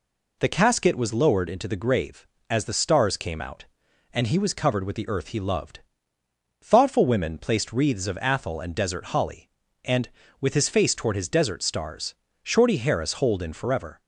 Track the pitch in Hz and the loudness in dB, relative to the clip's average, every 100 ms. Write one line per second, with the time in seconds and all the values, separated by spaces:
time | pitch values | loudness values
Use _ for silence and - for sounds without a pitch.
0 | _ _ _ _ 127 - 220 240 180 123 | _ _ _ _ -2 4 4 4 2 2
1 | 113 110 151 101 90 92 98 98 113 120 | -2 2 4 4 0 -4 -6 -4 0 0
2 | 71 - _ _ _ 113 104 104 - 156 | -2 -10 _ _ _ -2 -2 -4 2 4
3 | 104 - 92 80 67 - - _ _ _ | 4 0 -6 -6 -8 -12 -20 _ _ _
4 | _ 120 117 170 202 - 151 101 95 98 | _ -2 0 0 0 0 0 0 -4 -6
5 | 101 98 - 110 95 87 - - _ _ | -4 -4 -4 -6 -2 -4 -6 -20 _ _
6 | _ _ _ _ _ _ - 220 269 - | _ _ _ _ _ _ 4 6 6 4
7 | 151 113 80 80 - 110 - 117 151 104 | 4 4 0 -4 -2 -2 0 0 0 0
8 | 95 90 127 135 92 80 85 85 95 87 | -4 -4 -2 -2 -4 -8 -6 -2 -2 -4
9 | - 147 85 - _ _ _ _ - 127 | -4 -2 -2 -6 _ _ _ _ -2 -2
10 | 117 _ - _ 131 147 - 226 170 - | -2 _ -20 _ 0 0 0 2 0 0
11 | 117 101 90 156 135 87 - 95 78 76 | -2 -2 0 0 0 -2 -6 -6 -8 -8
12 | - - _ _ - - 240 160 123 98 | -12 -12 _ _ 0 2 4 2 0 0
13 | 80 - 131 98 85 78 113 127 80 - | -2 -2 0 0 -4 -6 -4 -4 -6 -16